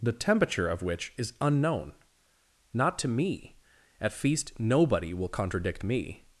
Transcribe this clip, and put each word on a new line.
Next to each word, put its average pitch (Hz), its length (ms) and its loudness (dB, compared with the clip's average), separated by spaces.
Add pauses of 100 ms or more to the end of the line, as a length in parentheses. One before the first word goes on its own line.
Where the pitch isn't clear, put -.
"The 117 100 2
temperature 117 560 2
of 87 140 -2
which 87 360 -4
is 113 220 -6
unknown." 143 540 0 (800)
"Not 143 260 0
to - 80 -4
me; 131 500 -2 (420)
at - 140 -2
feast - 460 -2
nobody 113 540 4
will 90 160 -2
contradict 92 540 -2
me. 98 400 -4 (160)